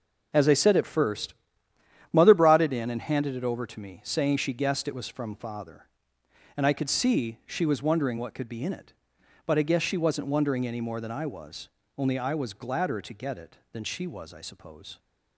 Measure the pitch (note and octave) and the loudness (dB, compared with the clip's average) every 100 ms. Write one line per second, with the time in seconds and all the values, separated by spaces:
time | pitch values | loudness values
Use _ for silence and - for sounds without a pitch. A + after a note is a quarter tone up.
0 | _ _ _ D3+ C#3+ C#3+ G#3 F#3 - - | _ _ _ 4 6 6 6 4 2 -2
1 | A#2+ G#2 - _ _ _ _ _ _ _ | -2 -2 -12 _ _ _ _ _ _ _
2 | - D#3+ F3+ F#3+ D#3+ D#3+ D#3+ B2+ A#2 A#2 | 0 8 10 10 8 8 4 0 -2 -4
3 | - D3 D3 B2+ B2 A#2+ A#2+ - G2+ F#2+ | -2 0 0 -4 -4 -4 -8 -10 -12 -14
4 | - - C#3+ C#3+ - B2 C#3 C#3 - B2+ | -6 -2 0 0 -2 -2 -2 -2 -4 -8
5 | - - A#2 G#2 A2+ G#2 E2+ D#2+ - _ | -12 -10 -10 -8 -10 -10 -12 -18 -20 _
6 | _ _ _ _ - - C#3+ C#3+ C#3+ - | _ _ _ _ -14 0 0 0 -2 0
7 | B3+ G3+ A#2 A2+ - - D#3+ C3+ C#3+ E3 | 2 2 -2 -10 -14 -2 0 0 0 0
8 | C#3 A#2 A#2+ - A#2 A#2 D#3 F3+ - _ | 0 -2 -6 -8 -10 -6 -6 -6 -12 _
9 | _ _ _ _ - D3+ D3+ E3 - F3+ | _ _ _ _ -2 0 2 0 0 0
10 | D#3+ D3+ C#3 D3 C#3+ B2+ B2 A#2+ A#2 A2+ | 0 0 -2 0 0 0 -2 -4 -4 -6
11 | A2+ A#2+ D#3 F#2 D2 - - _ _ - | -6 -6 -8 -10 -14 -16 -18 _ _ -4
12 | C3+ C3 B2+ D#3 B2 G2 A#2+ C3+ F3+ A2 | -2 0 -2 -4 -6 -8 -6 -2 -2 -4
13 | - G2+ C3+ G2+ E2 - _ A2+ G#2+ - | -8 -10 -8 -8 -12 -20 _ -10 -10 -8
14 | F3+ G#2 E2 D#2+ - F#2 E2+ D#2 - - | -8 -8 -12 -14 -16 -16 -18 -18 -20 -20
15 | _ _ _ | _ _ _